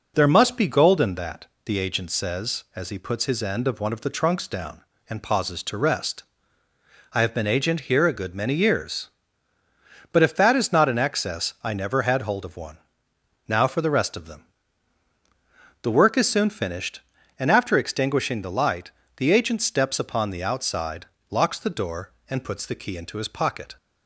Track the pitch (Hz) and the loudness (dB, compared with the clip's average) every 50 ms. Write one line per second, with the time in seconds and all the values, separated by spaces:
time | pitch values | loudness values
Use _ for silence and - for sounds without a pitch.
0 | _ _ _ 151 147 143 151 196 247 247 - - 214 139 - 143 151 180 196 156 | _ _ _ 4 6 8 8 8 6 6 4 -2 -2 2 6 6 6 6 6 4
1 | 131 101 92 90 87 82 - - - _ _ _ _ - 104 98 95 95 90 - | 2 0 0 -4 -6 -8 -8 -10 -16 _ _ _ _ -4 -2 -2 -2 -2 -4 -6
2 | 92 82 - - - 90 87 92 107 120 - - - _ _ 95 92 - 104 92 | -6 -4 -6 -4 -4 -4 -4 -4 -4 -6 -6 -8 -10 _ _ -10 -8 -8 -8 -10
3 | - - 117 104 - - 127 110 113 98 98 110 123 135 117 - 104 107 113 110 | -6 -6 -4 -4 -2 -2 -2 -2 -2 -4 -2 0 -2 -2 -2 0 -2 -4 -4 -2
4 | - - - - - 165 - 180 - - - 95 82 71 - - _ _ _ _ | -6 -6 -2 0 0 0 0 -2 -4 -6 -6 -6 -6 -8 -12 -14 _ _ _ _
5 | _ _ 110 104 - - 110 98 92 - 87 82 - - - 104 127 156 131 90 | _ _ -10 -10 -2 0 0 0 0 -2 -8 -8 -8 -8 -4 -2 0 0 0 -2
6 | - - - - _ _ _ _ _ _ _ _ _ _ _ _ _ _ - - | -4 -8 -8 -10 _ _ _ _ _ _ _ _ _ _ _ _ _ _ -20 -20
7 | _ _ - 120 113 117 - 120 107 104 110 139 143 165 165 160 - - 127 139 | _ _ 0 2 2 2 0 -2 0 2 0 0 0 0 -2 -2 -2 0 2 2
8 | 165 170 123 - 92 90 87 98 104 120 143 160 196 226 165 87 78 - - - | 2 2 0 -2 -8 -8 -6 -4 -2 -2 0 0 2 2 0 0 -4 -8 -10 -10
9 | - - _ _ _ _ _ _ _ _ _ _ _ _ _ _ _ _ - - | -12 -14 _ _ _ _ _ _ _ _ _ _ _ _ _ _ _ _ -20 -20
10 | - _ - 170 160 151 - - 190 226 254 269 208 - - 160 151 139 120 117 | -20 _ 4 4 4 4 4 4 4 4 4 4 0 2 4 4 4 4 2 0
11 | 131 143 - - - 98 85 85 - - - _ - 113 107 98 95 101 127 135 | -2 -2 -2 -6 -6 -6 -6 -4 -6 -8 -8 _ -6 -6 -4 -4 -4 -2 -2 0
12 | 120 123 127 135 113 120 101 98 92 87 - - 80 76 78 _ _ _ _ _ | 2 2 0 0 0 -4 -4 -4 -6 -10 -12 -12 -14 -14 -14 _ _ _ _ _
13 | _ _ _ _ _ _ _ _ _ - 107 110 123 131 - 170 156 156 147 123 | _ _ _ _ _ _ _ _ _ -2 2 2 2 2 0 0 0 2 2 2
14 | 101 - - - 80 80 76 64 _ _ _ _ _ _ _ _ _ _ _ _ | 0 0 -6 -12 -14 -14 -20 -20 _ _ _ _ _ _ _ _ _ _ _ _
15 | _ _ _ _ _ _ _ _ _ _ _ _ - - _ _ - 120 107 135 | _ _ _ _ _ _ _ _ _ _ _ _ -20 -20 _ _ -4 2 6 6
16 | 185 220 - - - - - 107 107 107 - - 110 92 87 90 - - - - | 6 6 4 2 0 2 0 0 0 0 -2 -4 -6 -4 -4 -6 -8 -8 -10 -12
17 | _ _ _ _ _ _ _ _ 135 139 185 240 240 - 185 143 113 - - - | _ _ _ _ _ _ _ _ 2 4 4 4 4 4 2 2 2 0 -2 0
18 | 135 135 143 135 - - 127 110 92 92 90 113 147 135 92 87 - - _ _ | 0 2 0 -2 -2 -2 -6 -6 -6 -4 -2 0 0 0 -2 -4 -10 -16 _ _
19 | _ _ _ - 127 143 185 240 226 - 233 208 - - _ 139 135 135 - - | _ _ _ -2 2 4 4 4 4 0 -4 -2 -4 -2 _ 0 0 0 0 -6
20 | 143 - - 117 107 101 95 87 87 98 123 135 - - - 90 82 80 78 85 | -6 -4 -2 -2 -2 -2 -4 -4 -4 -4 -4 -4 -4 -4 -4 -4 -4 -6 -8 -10
21 | - _ _ _ _ _ 101 113 151 - - - - 208 - - 98 85 82 85 | -14 _ _ _ _ _ 0 0 0 0 -2 -6 -6 -6 -4 -4 -4 -4 -4 -8
22 | 95 _ _ _ _ - 135 131 - - 101 - - - 113 - - - 92 85 | -8 _ _ _ _ -6 -6 -6 -4 -6 -8 -8 -6 -8 -8 -8 -8 -8 -8 -8
23 | 85 - - 107 110 - - - 165 143 - - - - - _ _ _ _ _ | -10 -8 -8 -8 -8 -8 -4 -2 -2 -2 -2 -6 -16 -16 -16 _ _ _ _ _
24 | _ | _